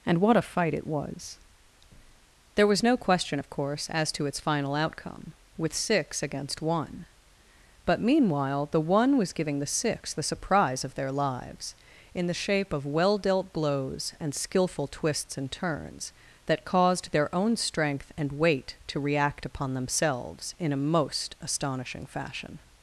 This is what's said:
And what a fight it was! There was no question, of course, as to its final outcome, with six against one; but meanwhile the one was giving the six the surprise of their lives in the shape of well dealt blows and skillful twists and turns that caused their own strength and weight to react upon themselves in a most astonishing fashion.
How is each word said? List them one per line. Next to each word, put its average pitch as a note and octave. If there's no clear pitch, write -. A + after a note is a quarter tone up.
And E3+
what G#3+
a F3+
fight E3
it -
was! -
There G#3
was G#3
no B3
question, F3
of C#3
course, D3
as D#3
to D3+
its C#3
final C#3+
outcome, -
with D#3+
six -
against C#3
one; D#3+
but F3
meanwhile D3
the E3
one G#3+
was G3
giving D3
the C#3+
six -
the D3+
surprise D#3
of C3
their C3+
lives C#3
in F3+
the F3
shape G3
of C#3+
well F3
dealt F#3+
blows C#3+
and C#3
skillful F3+
twists -
and C3+
turns -
that -
caused F3+
their D3
own G#3+
strength -
and C#3+
weight D3
to D3+
react C#3+
upon C3+
themselves B2+
in D#3
a C#3
most D3
astonishing C3
fashion. -